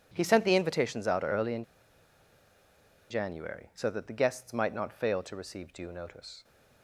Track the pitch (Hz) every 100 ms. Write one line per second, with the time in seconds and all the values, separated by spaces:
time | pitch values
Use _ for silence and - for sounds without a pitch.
0 | _ - 170 226 190 185 165 160 120 113
1 | 104 92 78 101 113 117 117 _ _ _
2 | _ _ _ _ _ _ _ _ _ _
3 | _ 117 98 82 80 - - - 113 101
4 | - 110 127 - - 117 107 113 104 -
5 | 117 95 90 98 90 98 85 - 87 87
6 | 85 - - - - _ _ _